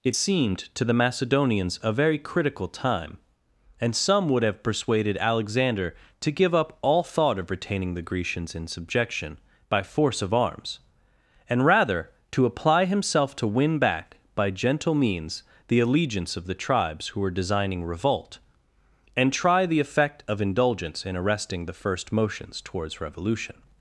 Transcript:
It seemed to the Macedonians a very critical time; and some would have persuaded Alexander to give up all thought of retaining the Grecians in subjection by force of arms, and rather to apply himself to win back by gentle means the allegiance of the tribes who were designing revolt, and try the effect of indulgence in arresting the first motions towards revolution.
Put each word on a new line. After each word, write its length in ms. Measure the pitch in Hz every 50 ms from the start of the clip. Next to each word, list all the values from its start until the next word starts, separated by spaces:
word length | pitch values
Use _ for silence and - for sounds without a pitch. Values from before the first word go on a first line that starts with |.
| _
It 140 | 131 117
seemed 600 | - - - 196 175 131 104 92 - - - _
to 100 | - 120
the 80 | 117 120
Macedonians 840 | 120 120 127 123 - 135 120 139 139 143 127 110 101 90 90 - -
a 100 | - 113
very 280 | 107 123 147 160 151 147
critical 480 | - - - 175 151 143 - - 95
time; 500 | 87 - - - 131 113 85 80 78 - - _ _ _ _ _ _ _ _ _ - - _
and 140 | 117 117 113
some 340 | - - - 196 208 190 151
would 140 | 131 123 113
have 180 | 107 98 -
persuaded 560 | - 117 104 - - - 113 110 107 104 98
Alexander 800 | - 101 113 113 113 107 107 104 127 131 127 113 98 92 85 - - - - _ _
to 100 | - 160
give 220 | 143 - 185 180 170
up 240 | 165 156 - - _ -
all 180 | 131 151 175
thought 380 | 165 - - - 156 143 110 95
of 100 | 87 -
retaining 460 | 95 92 - - 101 98 92 90 87
the 80 | 87 82
Grecians 500 | - 90 90 85 - - 87 85 82 -
in 140 | 82 82
subjection 720 | 80 - 90 82 - - 120 117 - - - - 78 73 - _ _ _ _ _ _
by 120 | 107 101
force 400 | 98 - - 147 151 135 110 -
of 140 | 104 90 107
arms, 460 | 120 120 87 - - - - - - _ _ _ _ _ _ _ _ _ _ _ _ _ -
and 160 | 123 123 131
rather 460 | 151 185 220 196 123 92 85 80 - _ _ _ _
to 160 | - - 127
apply 400 | 117 - - - 156 156 175 190
himself 500 | 180 196 208 190 - - 156 139 135 -
to 100 | - 123
win 320 | 107 104 123 143 156 160 147
back 380 | 131 107 85 80 - _ - _ _ _ _
by 160 | - 101 101
gentle 420 | 95 95 - 123 143 151 - 170 160
means 480 | 147 135 110 92 85 78 80 - - _ _ _ _ _
the 120 | - 120 120
allegiance 580 | 120 120 131 160 170 139 107 95 87 - -
of 80 | 95 85
the 100 | 90 92
tribes 540 | - - - 135 117 90 80 78 76 - -
who 120 | - 104
were 100 | 98 95
designing 520 | 90 95 92 90 104 101 101 98 92 87 85
revolt, 540 | 85 85 87 98 143 123 82 - _ - - _ _ _ _ _ _ _ _ _ _ _ _ _ _ _
and 180 | 123 131 135 131
try 320 | - - 175 180 185 190
the 140 | 175 165 151
effect 440 | 139 - - 151 147 143 - - -
of 160 | - 107 104 104
indulgence 640 | 98 95 123 127 123 117 87 85 80 78 - -
in 100 | 98 92
arresting 480 | 90 90 101 104 104 - - 95 87 87
the 80 | 85 90
first 380 | - - 101 92 90 - -
motions 500 | 107 107 110 104 - - - - - -
towards 400 | - - - 92 80 80 - -
revolution. 640 | 82 73 - 82 90 107 117 104 - - - - - _ _ _